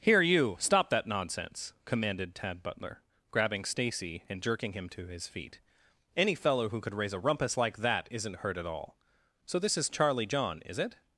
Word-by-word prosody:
"Here 220 -4 +9
you, 160 - +5
stop - - +5
that - - +2
nonsense!" - - -4
commanded 100 -6 -1
Tad 90 -3 -7
Butler, - - -9 0.3
grabbing 105 -3 +1
Stacy 95 -9 -2
and 100 -2 -8
jerking 115 0 -1
him 95 -3 -8
to 90 - -11
his 90 -1 -8
feet. - - -11 0.6
"Any 190 +4 +6
fellow 125 -7 +2
who 115 0 -5
could 100 - -6
raise 105 -1 -2
a 95 - -4
rumpus 145 - +1
like 120 -2 +1
that 120 +3 +1
isn't 110 -5 -5
hurt 95 0 -3
at 85 - -5
all. 80 -2 -8 0.5
So 180 - -1
this 210 -1 +2
is 155 -5 +2
Charlie 140 -7 +3
John, 100 - -1
is - - -9
it?" - - -2
110 Hz, 195 wpm, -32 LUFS, 95-130 Hz, 0.6 s, Here